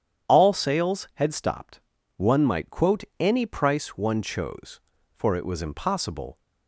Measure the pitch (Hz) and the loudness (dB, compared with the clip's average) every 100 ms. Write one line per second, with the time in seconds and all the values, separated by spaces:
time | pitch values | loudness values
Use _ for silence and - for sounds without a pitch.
0 | _ _ - 139 196 190 - 151 175 196 | _ _ 4 6 6 4 -2 0 0 -4
1 | - - 156 147 - - - - _ _ | -8 -4 -4 -2 -4 -6 -14 -20 _ _
2 | _ - 98 139 143 85 - - 175 208 | _ -2 2 4 2 0 -6 0 0 0
3 | - _ 180 254 233 - 143 147 - - | -6 _ 0 2 -2 0 0 0 -6 -4
4 | 107 110 - - 71 50 - - _ _ | 0 0 -2 -6 -6 -8 -18 -20 _ _
5 | _ _ 113 90 - 85 80 71 185 196 | _ _ 0 0 -4 -6 -6 -4 -4 -4
6 | - 73 62 - _ _ | -6 -8 -12 -14 _ _